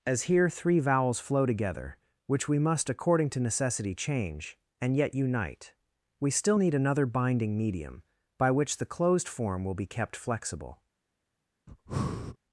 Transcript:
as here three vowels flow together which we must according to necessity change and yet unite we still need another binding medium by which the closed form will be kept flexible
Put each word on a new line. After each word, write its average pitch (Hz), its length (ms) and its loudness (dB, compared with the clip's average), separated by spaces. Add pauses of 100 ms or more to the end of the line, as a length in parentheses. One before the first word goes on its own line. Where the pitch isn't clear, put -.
as 131 200 0
here 180 260 4
three 175 300 2
vowels 131 400 2
flow 135 260 2
together 95 540 -2 (260)
which 135 240 0
we 147 80 4
must 151 320 2
according 160 420 2
to - 80 -4
necessity 117 540 -2
change 90 640 -4 (240)
and 127 160 0
yet 143 160 0
unite 123 640 -4 (440)
we 143 120 0
still 208 260 2
need 180 200 4
another 139 300 2
binding 120 540 0
medium 87 460 -4 (340)
by 131 140 4
which 139 240 0
the 131 100 -6
closed 175 400 2
form 95 380 -4
will 95 100 -2
be 95 120 -4
kept - 280 -6
flexible 76 680 -8 (1700)